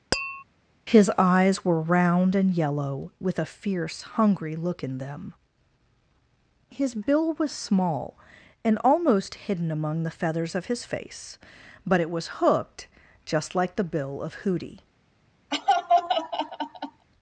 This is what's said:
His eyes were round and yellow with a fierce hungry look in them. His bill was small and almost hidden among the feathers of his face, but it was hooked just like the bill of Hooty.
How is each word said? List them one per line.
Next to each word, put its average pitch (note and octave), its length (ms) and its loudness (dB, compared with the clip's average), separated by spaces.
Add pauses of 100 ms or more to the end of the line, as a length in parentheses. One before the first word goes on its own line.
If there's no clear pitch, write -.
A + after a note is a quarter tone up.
(880)
His G#3+ 280 8
eyes F#3 480 4
were E3 160 2
round F3+ 520 4
and F#3+ 200 2
yellow D3 680 -2
with F#3 180 -4
a E3 60 -2
fierce F3 560 -6 (160)
hungry E3+ 400 2
look E3+ 260 -4
in C3 140 -6
them. C#3 380 -10 (1400)
His C4+ 240 -2
bill D4 400 2
was D4+ 180 -2
small F3+ 640 -2 (480)
and A3 180 2
almost C4+ 520 2
hidden E3+ 360 -4
among D#3 340 -2
the D#3+ 140 -6
feathers E3 360 -2
of F3 120 -4
his A#3+ 200 -6
face, - 520 -12 (480)
but F3 140 4
it E3 100 -2
was E3 280 -8
hooked G#3+ 500 0 (380)
just - 280 -4
like F3+ 220 -2
the G#3+ 80 0
bill C#3 380 -6
of D#3 120 -8 (120)
Hooty. - 340 -4 (2500)